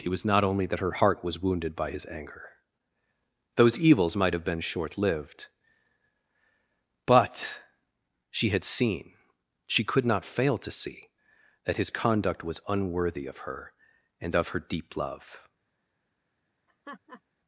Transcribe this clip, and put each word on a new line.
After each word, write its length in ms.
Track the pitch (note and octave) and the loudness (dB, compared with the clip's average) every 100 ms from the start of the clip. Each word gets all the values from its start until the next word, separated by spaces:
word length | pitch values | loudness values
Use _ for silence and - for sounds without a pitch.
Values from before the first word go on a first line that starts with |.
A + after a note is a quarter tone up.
It 60 | F2+ | -2
was 160 | F#2 | -2
not 180 | G#2+ G2+ | 4 4
only 220 | G2+ G2 | 4 0
that 140 | F#2 F2 | 0 -2
her 140 | F#2 | -2
heart 300 | - G#2 F2+ | 4 2 4
was 180 | F2 E2 | -4 -2
wounded 340 | F#2 F2+ D#2+ | 0 0 -2
by 160 | D#2 D2+ | -4 -6
his 140 | D2+ - | -6 -10
anger. 420 | D#2 C#2+ - - _ _ _ _ _ _ _ _ _ _ | -12 -12 -16 -20 _ _ _ _ _ _ _ _ _ _
Those 220 | - A#2+ - | 4 6 6
evils 400 | E3 B2 E2+ G2+ | 6 6 4 2
might 180 | F#2 | 0
have 100 | E2+ | 0
been 180 | E2+ E2+ | -4 -4
short 360 | - F#2 D#2 - | -4 -4 -6 0
lived. 500 | G2+ D#2+ D2 - - _ _ _ _ _ _ _ _ _ _ _ _ _ _ _ - | 0 0 -6 -16 -20 _ _ _ _ _ _ _ _ _ _ _ _ _ _ _ 6
But 560 | B2 G2+ - - - - _ _ _ _ _ _ | 6 6 -2 -4 -6 -18 _ _ _ _ _ _
she 200 | - A2 | -2 0
had 140 | F#2+ | 0
seen, 500 | - - A#2+ E2+ - _ _ _ _ _ - | 0 2 0 -2 -10 _ _ _ _ _ -4
she 160 | - | -2
could 220 | A2 C3+ A#2+ | 2 2 2
not 180 | G2+ | 0
fail 340 | - - C#3 A#2+ | -2 -2 0 0
to 120 | - | -4
see, 380 | - C2+ C2 - _ _ _ _ _ - | -6 -6 -10 -20 _ _ _ _ _ -4
that 120 | F2+ | -2
his 120 | F#2+ | -2
conduct 540 | - A#2 A2 F#2+ E2+ | 0 0 2 0 -2
was 180 | E2 D#2 - | -6 -8 -4
unworthy 580 | G2+ F#2+ F2 F2 D#2+ C2 | -2 -2 -2 -2 -4 -10
of 140 | - | -12
her 340 | - C2+ - _ _ _ _ _ | -12 -12 -14 _ _ _ _ _
and 140 | E2+ E2+ | -2 0
of 140 | E2+ | 0
her 100 | F2 | -6
deep 360 | - E2+ - - | -6 -8 -6 -6
love. 540 | C#2+ C#2 - - _ _ _ _ _ _ _ _ _ _ _ _ _ _ - C4+ _ B3 _ _ | -6 -8 -16 -20 _ _ _ _ _ _ _ _ _ _ _ _ _ _ -20 -20 _ -20 _ _